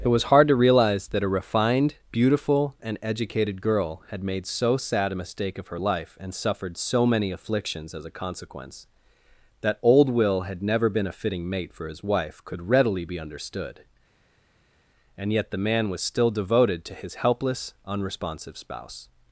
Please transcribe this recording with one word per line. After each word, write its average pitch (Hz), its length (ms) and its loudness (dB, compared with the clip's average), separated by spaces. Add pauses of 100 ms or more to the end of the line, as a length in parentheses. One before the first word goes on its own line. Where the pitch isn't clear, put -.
It - 40 0
was 120 160 4
hard 147 240 8
to 147 80 4
realize 120 540 4
that 101 120 -2
a 101 60 0
refined, 113 680 0 (160)
beautiful 143 720 2
and 110 220 -6
educated 107 580 -2
girl 95 480 0
had 95 140 -8
made 95 240 -4
so 120 280 0
sad 101 360 -2
a 92 100 -4
mistake 95 380 -6
of 92 80 -12
her 87 100 -10
life 87 420 -2
and 95 160 -10
suffered 98 440 -4
so 120 280 2
many 107 260 2
afflictions 85 600 -6
as 80 120 -10
a 80 40 -10
consequence. 80 760 -12 (760)
That 107 220 -2
old 135 260 8
Will 104 340 2
had 90 200 -8
never 110 260 0
been 101 180 0
a 92 60 -4
fitting 90 380 -4
mate 92 240 -6
for 80 120 -10
his 80 160 -10
wife 92 440 -2
could 87 240 -10
readily 113 340 2
be 82 160 -6
understood, 76 600 -10 (1400)
and 101 160 -2
yet 107 180 0
the 95 60 -4
man 110 320 0
was 90 120 -4
still 117 300 2
devoted 104 540 2
to - 80 -12
his - 220 -12
helpless, 123 580 -2 (120)
unresponsive 92 720 -6
spouse. - 520 -14 (220)